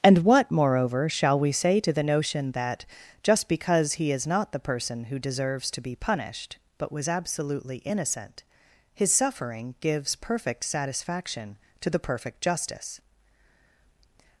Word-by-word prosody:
And 195 -2 +11
what, 240 +8 +7
moreover, 130 -1 +2
shall 140 -2 +3
we 145 0 +2
say 180 +8 +4
to 195 -7 +1
the 150 0 0
notion 150 -2 0
that, 125 -1 -4 0.4
just 215 +1 +4
because 165 -2 +2
he 155 -4 -1
is 135 -1 -1
not 190 +6 0
the 145 - -4
person 120 -3 -4
who 135 +4 -6
deserves 135 -1 -3
to - - -6
be 125 -2 -8
punished, - - -4 0.2
but - - -6
was 150 +1 -4
absolutely 145 -6 -3
innocent, 200 - -4 0.5
his 200 -4 +3
suffering 125 - +1
gives 150 -2 0
perfect 230 - -4
satisfaction 140 - -4 0.2
to - - -1
the 175 0 0
perfect 125 -6 -6
justice? 175 -1 -3
145 Hz, 145 wpm, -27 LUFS, 130-175 Hz, 0.5 s, And